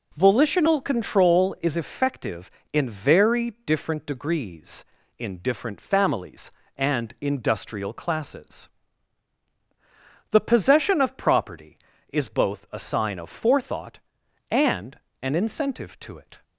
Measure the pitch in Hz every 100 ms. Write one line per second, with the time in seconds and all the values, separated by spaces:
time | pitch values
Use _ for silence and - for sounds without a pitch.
0 | _ - 190 214 294 370 311 302 - 240
1 | 214 202 180 175 190 - 170 156 151 -
2 | 262 - 110 85 92 _ _ 151 131 101
3 | 113 175 214 233 233 - - 151 - 156
4 | - 131 151 170 104 82 - - - _
5 | _ _ 107 92 123 120 120 101 - 196
6 | 196 110 85 - - _ _ - 135 131
7 | 113 - 143 139 123 107 - 104 98 -
8 | - 156 143 - - - - _ _ _
9 | _ _ _ _ _ _ _ _ _ _
10 | - _ _ 214 - 233 220 294 - 339
11 | 262 - - 127 - 82 78 _ _ _
12 | _ 151 135 - 104 104 _ 107 - 131
13 | 107 92 85 - 226 269 - 82 95 -
14 | _ _ _ _ _ 247 294 98 107 -
15 | _ _ 131 151 214 - 202 - 92 -
16 | - 80 _ - _